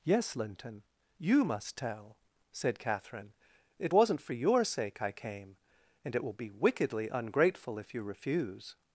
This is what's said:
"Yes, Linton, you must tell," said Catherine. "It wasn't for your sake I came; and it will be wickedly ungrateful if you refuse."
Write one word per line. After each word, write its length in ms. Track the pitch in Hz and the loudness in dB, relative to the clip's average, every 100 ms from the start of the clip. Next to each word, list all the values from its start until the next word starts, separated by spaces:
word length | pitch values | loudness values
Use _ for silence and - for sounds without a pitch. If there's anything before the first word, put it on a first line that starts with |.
"Yes, 320 | 156 220 - | 4 2 2
Linton, 480 | - 107 95 117 104 _ _ _ _ | -4 -6 -6 -14 -14 _ _ _ _
you 260 | 160 277 | 4 4
must 320 | 196 107 - - | 4 0 -4 -6
tell," 400 | 123 107 104 - _ _ _ | -6 -6 -12 -20 _ _ _
said 280 | - 127 110 | -2 -2 0
Catherine. 540 | 117 101 - 107 104 _ _ _ _ _ | -2 -2 -2 -12 -12 _ _ _ _ _
"It 160 | - | 4
wasn't 300 | 185 226 160 | 6 6 2
for 120 | - | -4
your 280 | 120 147 247 | -2 2 4
sake 380 | 220 - 104 - | 2 -2 -4 -2
I 100 | 104 | -4
came; 460 | - 113 101 98 98 _ _ _ _ | -4 -10 -10 -12 -20 _ _ _ _
and 100 | 139 | -4
it 80 | - | -4
will 120 | 127 | -4
be 160 | 101 110 | -6 -10
wickedly 600 | 101 185 - 151 110 110 | 2 2 2 -2 -2 -2
ungrateful 720 | 127 113 139 175 - - 110 | -4 -2 4 4 4 -8 -8
if 140 | - | -8
you 100 | 120 | -8
refuse." 720 | 101 98 139 170 113 101 - - _ | -6 -6 -2 -2 -2 -8 -16 -20 _